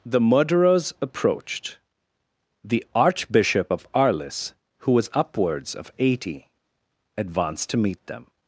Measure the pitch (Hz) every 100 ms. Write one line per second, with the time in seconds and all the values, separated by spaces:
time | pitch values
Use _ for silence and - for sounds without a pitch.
0 | 117 123 113 131 151 175 180 185 - -
1 | 135 - 113 78 - - - - _ _
2 | _ _ _ _ _ _ 104 117 - 113
3 | 156 180 - 113 101 101 90 90 - 131
4 | 135 82 69 - - _ _ _ - 120
5 | 110 143 - - 90 73 67 - - -
6 | 131 127 95 71 _ _ _ _ _ _
7 | _ - 98 85 82 78 - 120 104 90
8 | - 60 62 _